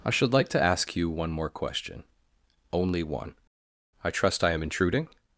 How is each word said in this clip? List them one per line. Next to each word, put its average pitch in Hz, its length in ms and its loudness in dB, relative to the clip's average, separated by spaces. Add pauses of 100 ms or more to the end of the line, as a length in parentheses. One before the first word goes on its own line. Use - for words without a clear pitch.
I - 60 -2
should 120 240 2
like 143 160 2
to - 120 2
ask 87 360 2
you 85 140 2
one 82 220 -2
more 80 180 -2
question. - 560 -6 (680)
Only 90 300 0
one. 69 320 -6 (680)
I 85 80 0
trust - 320 2
I 85 100 4
am 80 100 -2
intruding?" 90 460 0 (300)